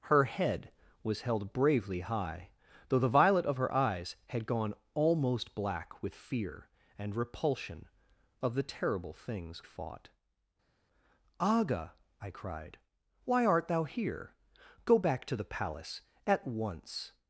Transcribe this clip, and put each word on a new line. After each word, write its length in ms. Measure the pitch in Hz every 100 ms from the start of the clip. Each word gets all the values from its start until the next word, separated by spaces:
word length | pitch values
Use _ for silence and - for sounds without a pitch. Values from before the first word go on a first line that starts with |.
Her 220 | - 147
head 480 | 131 - 160 87 - _ - _
was 180 | 110 107
held 320 | 123 113 101
bravely 460 | - 143 135 98 90
high, 500 | 87 113 85 82 90 _ _ - -
though 100 | 131
the 160 | 123
violet 300 | 131 175 190
of 120 | 156 127
her 140 | 127
eyes 440 | 131 131 90 85 - -
had 180 | -
gone 280 | 113 120 107 - _
almost 600 | 151 156 165 131 120 -
black 460 | - 101 87 - -
with 120 | 95
fear 560 | - - 123 95 - - _ _ -
and 180 | 104
repulsion 720 | 104 120 - 156 131 - 80 - _ _ _ _ _
of 140 | 127
the 80 | 123
terrible 500 | 135 - 170 98 85
things 520 | - - 107 82 82
fought. 500 | - - 80 - - _ _ _ _ _ _ _ _ _ _ _ _ _
"Aga!" 560 | 185 226 180 95 78 - _ _
I 120 | 101
cried. 480 | - 101 80 80 - _ _ _ _
"Why 220 | - 247
art 240 | 233 170 -
thou 160 | 165
here! 500 | 151 - 180 85 - _ _ _ - -
Go 140 | - 226
back 260 | 175 127 -
to 100 | 113
the 80 |
palace 560 | 104 - 92 78 - - _ _ -
at 180 | 196
once!" 680 | 143 110 110 82 - - - _